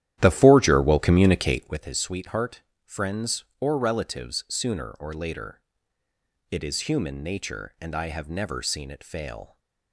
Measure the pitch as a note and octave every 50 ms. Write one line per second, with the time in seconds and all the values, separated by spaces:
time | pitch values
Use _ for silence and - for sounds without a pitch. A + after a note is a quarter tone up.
0 | _ _ _ _ - F#2+ - - - C3+ C#3 C3+ - - D2 C#2 C2+ D2 D2+ D2+
1 | - - F2 F2+ G2 F#2+ F2 - - D2 C2 - _ _ D#2+ D2+ - C#2+ - -
2 | - - F#2 F#2 F#2 - - A2 A#2+ A#2+ - - _ _ _ _ _ _ - -
3 | G2+ G2 G2+ G#2+ A2+ A#2 - - _ _ _ _ C3 C#3+ D3+ C#3 B2 A2+ A#2 A2
4 | F#2 - - C2+ B1 A#1+ - - - _ - - - B2 G#2+ D#2+ B1 G#1+ - -
5 | D2 D2+ D#2+ D#2 E2+ E2 D#2 - G#1+ G1+ - _ _ _ _ _ _ _ _ _
6 | _ _ _ _ _ _ _ _ _ _ - E2 D2+ D2 D2 - - - D#3 D3
7 | F#2 D2 C#2 C#2 C#2+ - G2 G2 - - A#1+ G1+ G1+ - _ _ E2 E2 D#2 D#2+
8 | E2 E2 D2+ E2 D2 D2 E2 F#2 G#2 - C2 B1 - - - - C#2+ C2+ C#2+ -
9 | - - - D#2+ D2+ C2 A1+ G#1+ G1+ _ _ _ _ _ _ _ _ _